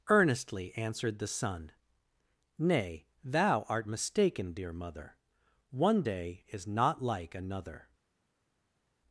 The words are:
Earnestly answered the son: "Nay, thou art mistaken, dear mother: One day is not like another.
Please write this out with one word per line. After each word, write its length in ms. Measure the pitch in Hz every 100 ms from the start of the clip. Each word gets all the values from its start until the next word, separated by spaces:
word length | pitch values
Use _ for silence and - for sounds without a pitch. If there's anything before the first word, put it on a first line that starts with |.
| -
Earnestly 640 | 214 170 123 - 98 90
answered 440 | - 113 107 117 104
the 80 | 104
son: 440 | - 104 87 78 _ _ _ _ _ _ _ _ -
"Nay, 480 | 165 156 92 80 _ _
thou 420 | 131 151 202 117 -
art 180 | 113
mistaken, 680 | 107 107 - - 190 143 92
dear 180 | 85 90
mother: 460 | 85 87 82 - _ _ _ _ _ _
One 320 | 131 180 220
day 440 | 127 92 87 87 _
is 180 | 104 98
not 340 | 104 131 156
like 340 | 123 101 85 92
another. 520 | 92 95 85 73 - _ _ _ _ _ _ _ _ _ _ _ _